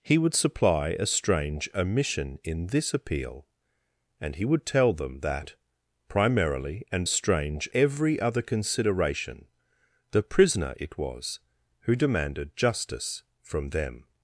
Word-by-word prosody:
He 150 - +4
would 165 0 +3
supply - - +3
a - - -2
strange 75 0 +1
omission 90 - -1
in 80 +1 -5
this 150 +9 0
appeal, 75 - -5 0.7
and 75 -2 -7
he 100 +6 -3
would 160 +4 +2
tell 130 -5 +5
them 65 +1 -8
that, - - -5 0.5
primarily 100 - +1
and 90 -1 -1
strange 75 -6 +1
every 145 +3 +3
other 120 +1 +1
consideration, 105 - -1 0.7
the 105 - +3
prisoner 165 - +4
it - - -10
was - - -6 0.4
who 115 - +2
demanded 75 - -1
justice 120 -2 -1 0.2
from 70 -2 -6
them. 70 -6 -5
100 Hz, 125 wpm, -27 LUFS, -, 0.7 s, tell